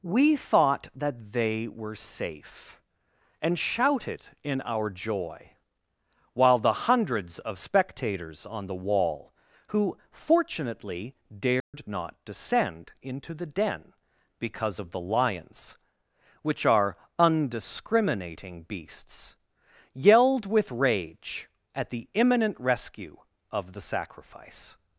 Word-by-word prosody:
We 260 - +5
thought 140 - +3
that 125 -7 -5
they 115 -1 0
were 110 -1 -9
safe, 75 -7 -9 0.6
and 170 +3 +1
shouted 260 - +1 0.2
in 140 -2 -1
our 110 -3 -2
joy, 95 -2 -6 0.8
while 125 0 +7
the 110 - +1
hundreds 125 - +2
of 110 -4 -7
spectators 100 - -1
on 110 -2 -7
the 95 0 -6
wall 95 -1 0 0.4
who 210 -2 +1
fortunately 130 - -1 0.2
dared 130 +6 -1
not 100 -3 -6
descend 80 0 -1
into 135 +5 -8
the 175 +3 -6
den 200 +7 -2 0.5
because 110 -3 -4
of 85 -4 -9
the 90 - -5
lions, 105 -1 -2 0.7
which 155 -1 -1
are 100 -3 +5 0.2
undiscriminating 115 - +1
beasts, 85 -2 -11 0.6
yelled 230 - +7
with 210 - +2
rage 115 -10 -1 0.3
at - - -3
the 115 -1 -7
imminent 230 -2 +4
rescue 125 -1 -2 0.3
of 90 0 -5
the - - -11
sacrifice. - - -8
120 Hz, 110 wpm, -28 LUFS, -, 0.8 s, while